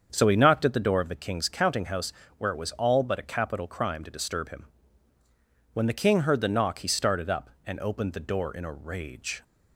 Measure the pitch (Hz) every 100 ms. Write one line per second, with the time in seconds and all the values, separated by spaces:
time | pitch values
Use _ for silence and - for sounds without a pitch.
0 | _ - 110 101 147 156 139 120 104 92
1 | 85 87 - 90 - - 180 131 92 95
2 | 87 - - _ 104 80 82 - 120 127
3 | 127 92 - - 110 98 87 - 113 80
4 | 80 76 - 87 76 71 71 _ _ _
5 | _ _ _ _ _ _ _ - 113 -
6 | 202 202 147 139 104 107 101 - 90 -
7 | 110 92 85 87 - _ - 92 107 107
8 | 98 90 78 95 85 73 85 71 76 85
9 | 76 64 - - _ _ _